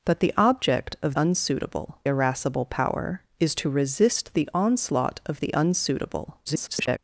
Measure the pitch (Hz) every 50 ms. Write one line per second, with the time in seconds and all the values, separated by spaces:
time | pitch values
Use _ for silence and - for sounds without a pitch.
0 | _ - 170 - 190 165 - - 208 240 262 - - - 127 127 - - - -
1 | - 151 139 143 151 170 180 - - - 139 - - - - 160 151 - - _
2 | _ 139 139 135 135 127 127 - - 139 135 135 123 - - - 131 - - -
3 | - - 185 - _ _ _ _ 170 151 - - - 151 135 143 139 139 131 -
4 | 208 240 - - - - - 170 147 - - 175 196 226 247 233 - - 143 127
5 | 127 - - - _ - 151 - - - - 143 156 175 180 - - - 135 -
6 | - - - - - - - _ _ - 147 - - - - - - - 127 -